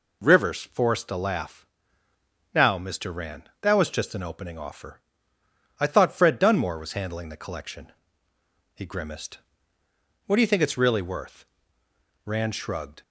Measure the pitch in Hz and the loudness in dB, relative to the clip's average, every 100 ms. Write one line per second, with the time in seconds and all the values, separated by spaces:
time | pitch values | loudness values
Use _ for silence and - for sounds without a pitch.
0 | _ _ 110 180 92 78 - - 120 113 | _ _ 6 6 4 -6 -10 0 0 0
1 | - 90 95 87 78 - _ _ _ _ | -4 -4 -2 -4 -6 -14 _ _ _ _
2 | _ _ _ _ _ 165 131 92 92 90 | _ _ _ _ _ 4 4 2 -6 -6
3 | 95 85 80 69 - _ 208 208 170 - | -8 -6 -8 -12 -18 _ 2 2 2 0
4 | - 101 87 - 87 80 73 - 69 - | -4 -6 -8 -8 -10 -10 -12 -12 -18 -20
5 | _ _ _ _ _ _ _ _ 147 208 | _ _ _ _ _ _ _ _ 4 6
6 | 185 - 170 123 202 208 95 82 80 101 | 4 6 4 6 2 4 0 -4 -8 -6
7 | 95 85 82 78 - 82 - - 78 _ | -6 -6 -10 -12 -10 -10 -10 -14 -16 _
8 | _ _ _ _ _ _ _ _ 92 92 | _ _ _ _ _ _ _ _ -8 -6
9 | 78 76 - - _ _ _ _ _ _ | -6 -10 -12 -16 _ _ _ _ _ _
10 | _ _ - 208 226 202 156 - 127 110 | _ _ -2 2 4 2 2 4 2 2
11 | 90 87 65 - _ _ _ _ _ _ | -2 -6 -8 -18 _ _ _ _ _ _
12 | _ _ - 107 113 104 - 85 76 73 | _ _ -6 -2 -2 -4 -6 -6 -6 -14
13 | _ | _